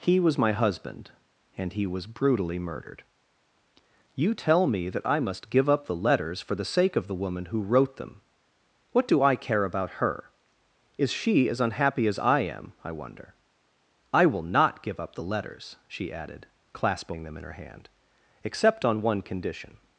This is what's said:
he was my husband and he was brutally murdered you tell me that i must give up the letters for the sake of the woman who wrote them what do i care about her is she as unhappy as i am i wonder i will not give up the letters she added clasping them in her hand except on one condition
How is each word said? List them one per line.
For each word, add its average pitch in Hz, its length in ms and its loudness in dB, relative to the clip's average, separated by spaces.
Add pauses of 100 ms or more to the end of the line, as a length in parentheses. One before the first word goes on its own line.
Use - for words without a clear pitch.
he 180 180 4
was 170 160 4
my 117 160 4
husband 95 600 -2 (440)
and 92 180 -4
he 101 120 0
was 92 220 -4
brutally 110 500 0
murdered 85 460 -8 (1120)
you 180 180 0
tell 170 320 4
me 92 240 0
that 104 160 -6
i 139 140 2
must 104 320 -6
give 135 180 4
up 143 160 4
the 87 100 -2
letters 92 460 0
for - 140 -4
the 95 100 -4
sake 180 300 0
of 101 100 0
the 98 160 -6
woman 90 240 -4
who 107 160 -4
wrote 127 360 2
them - 260 -14 (680)
what 254 140 2
do 151 140 4
i 135 140 6
care 107 280 0
about 95 380 -4
her - 300 -2 (680)
is 143 140 0
she 160 380 2
as 120 120 -2
unhappy 123 460 2
as 101 100 0
i 135 220 2
am 71 340 -6 (100)
i 82 80 -8
wonder 65 440 -12 (760)
i 165 140 6
will 104 160 2
not 104 400 2
give - 180 -6
up - 180 -10
the 90 140 -8
letters - 460 -6 (100)
she - 280 -8
added 80 340 -12 (240)
clasping 90 520 -2
them 78 120 -10
in 80 80 -12
her 80 160 -14
hand - 300 -16 (520)
except - 440 0
on 107 160 2
one 107 180 0
condition 90 560 -8 (240)